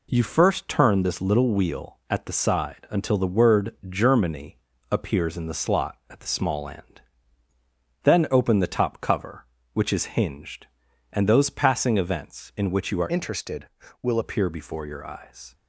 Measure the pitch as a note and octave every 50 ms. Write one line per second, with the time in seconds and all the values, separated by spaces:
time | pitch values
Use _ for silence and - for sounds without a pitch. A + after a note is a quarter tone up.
0 | _ - - A#2+ A#2 - - - E3+ F#3+ F3+ - _ - - - C#3+ A#2 G2+ F#2+
1 | F#2 F#2 E2+ - F#2 F#2+ G#2 A#2+ C3 B2 G#2 G2 F#2+ E2 C#2+ C2+ - - - _
2 | _ _ G#2 G2 _ - F2+ - - A2+ F#2+ F2 D2+ C#2 - - - - G#2+ G2+
3 | - - A2 F#2+ F#2 F#2 F2+ G#2+ A#2+ A#2 A2 G#2 G2+ - - _ - F#2 F2+ F#2
4 | A2 B2+ C3+ B2 F#2+ E2 D#2 C#2+ D2 D2+ _ _ _ _ _ _ _ _ - E2+
5 | - - A2 F#2 E2+ E2 D#2+ F2 E2 D#2+ D#2+ - - - G#2 E2+ C#2 C#2+ - _
6 | _ _ - _ - - - - F#2 F2 D#2 D2 D2 C#2+ C#2 - _ _ _ -
7 | _ _ _ _ _ _ _ _ _ _ _ _ _ _ _ _ _ _ _ _
8 | _ C#3+ E3 F3 D#3+ - C3+ B2+ B2 - A2 G2 F#2 - - - G2 D2+ _ -
9 | - - F2+ D2+ - - - - _ _ _ _ _ _ _ A2 G#2+ - G#2 F2
10 | - - - A#2+ G#2 E2 C#2 C#2+ D#2 - - - - _ _ _ _ _ _ _
11 | _ _ - G#2 G2+ G2 A2 C3+ C#3 - _ - - C3+ B2+ - - B2+ A2+ G2+
12 | F2+ F2+ F#2 D2+ - _ - - - - _ - G2+ F#2 F2+ G2 - - G2+ F2
13 | F2 - E3+ F3+ - - G2+ - - - D#2+ D2 - _ _ _ - - - _
14 | - B2 A#2 A2+ A2 - - A2+ F#2+ F2 D#2 D#2 D2 - D#2+ D#2+ D2+ D2 D2 C#2+
15 | D2 D2 D2 - - - _ - - - _ _ _